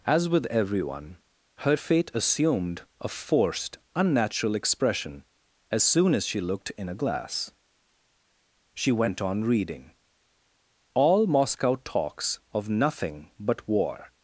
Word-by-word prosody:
As 165 +4 +3
with 170 -1 +2
everyone, 90 -8 -2 0.4
her 145 +1 +2
fate 165 +3 +1
assumed 105 - +2 0.2
a - - -5
forced - - -1 0.2
unnatural 120 - +1
expression 75 -8 0 0.5
as 110 0 +4
soon 175 - +6
as - - +1
she 105 - -2
looked 95 +2 -4
in 95 -3 -9
a 90 - -7
glass. - - -3 1.2
She 135 - 0
went 115 -5 0
on 100 +3 -2
reading: 95 - -2 1.0
All 180 +11 +5
Moscow 135 -4 +2
talks 130 - -3
of 105 0 -3
nothing 95 - -2
but 110 +3 -3
war. 105 -1 -1
110 Hz, 120 wpm, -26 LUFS, 95-145 Hz, 1.2 s, soon